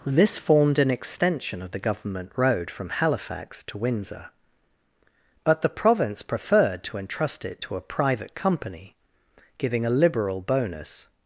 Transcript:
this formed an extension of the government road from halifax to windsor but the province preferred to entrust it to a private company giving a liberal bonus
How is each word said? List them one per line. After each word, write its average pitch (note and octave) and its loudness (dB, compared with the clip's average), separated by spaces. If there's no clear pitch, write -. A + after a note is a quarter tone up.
this C#3+ 4
formed D3 6
an C3+ 4
extension C3 -2
of F#2 -10
the - -8
government G2 -2
road A#2 0
from - -8
halifax - -4
to - -12
windsor G#2+ -4
but D#3+ 4
the D#3+ 2
province E3+ 2
preferred A#2 2
to - -6
entrust G2+ -4
it - -8
to - -8
a F2+ -4
private - -2
company G2+ -4
giving A#2 0
a A#2 2
liberal A#2 2
bonus F#2+ -4